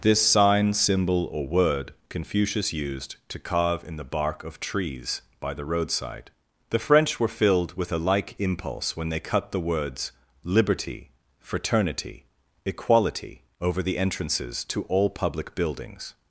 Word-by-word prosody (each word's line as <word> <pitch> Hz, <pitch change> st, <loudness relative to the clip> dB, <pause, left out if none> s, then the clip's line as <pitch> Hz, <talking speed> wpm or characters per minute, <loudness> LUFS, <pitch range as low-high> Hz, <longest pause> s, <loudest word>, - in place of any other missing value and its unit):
This 110 Hz, 0 st, +6 dB
sign, 105 Hz, -1 st, +7 dB
symbol 95 Hz, -4 st, +3 dB
or 75 Hz, -2 st, -4 dB
word 75 Hz, -4 st, +1 dB, 0.2 s
Confucius 105 Hz, +3 st, -1 dB
used 70 Hz, -3 st, -5 dB
to -, -, -7 dB
carve 85 Hz, -1 st, 0 dB
in 80 Hz, -3 st, -10 dB
the 75 Hz, -, -7 dB
bark 75 Hz, +3 st, -3 dB
of -, -, -11 dB
trees 60 Hz, -3 st, -3 dB, 0.2 s
by 70 Hz, 0 st, -4 dB
the 75 Hz, -, -8 dB
roadside. 85 Hz, +2 st, -3 dB, 0.4 s
The 115 Hz, -, +2 dB
French 150 Hz, +5 st, +5 dB
were 115 Hz, -, +3 dB
filled 90 Hz, -5 st, +2 dB
with 90 Hz, -1 st, -3 dB
a 85 Hz, -, 0 dB
like 95 Hz, +4 st, +1 dB
impulse 95 Hz, -4 st, -2 dB
when 80 Hz, 0 st, -3 dB
they 80 Hz, 0 st, -2 dB
cut -, -, -2 dB
the 95 Hz, -, -1 dB
words 75 Hz, -6 st, -3 dB, 0.3 s
Liberty, 100 Hz, +2 st, +1 dB, 0.3 s
Fraternity, -, -, -2 dB, 0.4 s
Equality, -, -, +1 dB, 0.2 s
over 90 Hz, +1 st, 0 dB
the 95 Hz, 0 st, -1 dB
entrances 95 Hz, -9 st, -1 dB
to -, -, -2 dB
all 95 Hz, +2 st, +2 dB
public 80 Hz, -4 st, -4 dB
buildings. -, -, -5 dB
90 Hz, 145 wpm, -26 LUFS, 80-100 Hz, 0.4 s, sign